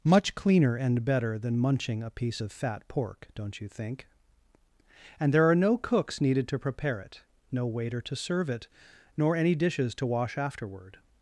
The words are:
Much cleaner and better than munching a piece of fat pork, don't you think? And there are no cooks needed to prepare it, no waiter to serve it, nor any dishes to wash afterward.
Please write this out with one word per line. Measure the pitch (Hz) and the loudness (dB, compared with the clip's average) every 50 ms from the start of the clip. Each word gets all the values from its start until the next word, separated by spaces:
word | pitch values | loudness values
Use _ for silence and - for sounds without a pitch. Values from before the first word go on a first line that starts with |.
| _ | _
Much | 151 180 202 - - - | 6 6 6 4 2 -10
cleaner | - - 196 190 185 147 123 117 | -2 2 4 6 6 6 4 2
and | 120 135 127 120 120 113 | 0 0 0 0 2 2
better | 131 135 127 117 113 110 | 0 0 0 0 -2 -4
than | 107 107 120 117 117 | -4 -4 -2 0 0
munching | 120 135 139 127 - - 113 110 | 2 2 0 0 -2 -4 -6 -6
a | 117 113 | -6 -10
piece | _ - 123 117 113 - | _ -6 -6 -6 -4 -6
of | 113 104 | -8 -8
fat | - - - 123 107 101 - | -6 -6 -6 -6 -6 -8 -12
pork, | _ - 147 120 98 98 _ - - _ | _ -6 -4 -4 -4 -8 _ -20 -14 _
don't | - 107 104 98 - | -10 -8 -8 -8 -10
you | 110 | -12
think? | 101 - - 110 107 131 - - _ _ _ _ _ _ _ _ _ _ _ _ _ _ _ _ _ - - - - - - | -12 -10 -8 -8 -8 -8 -10 -14 _ _ _ _ _ _ _ _ _ _ _ _ _ _ _ _ _ -20 -20 -20 -20 -8 -2
And | 156 143 139 | 0 4 4
there | 156 160 160 | 6 6 6
are | 170 | 6
no | 175 185 208 240 | 6 6 4 2
cooks | 233 - - 247 208 - - - - | 2 0 0 0 0 0 -2 -2 0
needed | 147 135 135 135 131 | 2 2 2 2 0
to | - 143 131 | -2 -4 -4
prepare | - 139 123 - 151 147 123 101 | -4 -6 -6 -4 -4 -4 -4 -4
it, | 95 - - - _ _ _ _ _ _ | -8 -14 -18 -20 _ _ _ _ _ _
no | - 127 123 | -4 -2 -2
waiter | 120 113 120 117 117 120 120 | -2 -2 -4 -4 -4 -4 -6
to | - - 143 | -6 -6 -8
serve | - - - 175 180 185 | -8 -4 -4 -2 -2 -2
it, | 139 120 113 - _ _ - - - - - - _ _ | -2 -4 -6 -8 _ _ -20 -20 -20 -20 -20 -20 _ _
nor | - 151 156 170 | 0 0 2 2
any | 165 160 175 175 | 2 4 2 2
dishes | 147 127 123 - - 131 117 - | 2 0 0 0 0 -2 -2 -2
to | - 135 | -2 -2
wash | 120 120 117 123 113 - | 0 0 0 -2 -2 -4
afterward. | 143 143 143 - - 117 98 95 95 92 95 95 - _ _ _ _ | -6 -6 -6 -6 -8 -10 -10 -10 -14 -16 -20 -20 -20 _ _ _ _